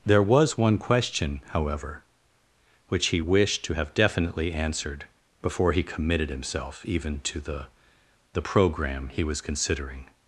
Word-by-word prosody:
There 105 -1 +6
was 135 +9 +5
one 110 -3 +4
question 120 - 0
however, 75 -2 -4 0.8
which - - +2
he 90 - +1
wished 100 +5 +3
to 85 - -3
have 80 -1 -4
definitely 85 -5 +2
answered 80 -2 -4 0.3
before - - +1
he - - +2
committed 80 -1 -1
himself 65 -2 -7
even 75 -4 -4
to - - -4
the - - -9 0.7
the - - -1
program 75 -9 +1
he 70 - -3
was 75 -2 -2
considering. 70 -3 -3
80 Hz, 140 wpm, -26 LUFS, 75-100 Hz, 0.8 s, There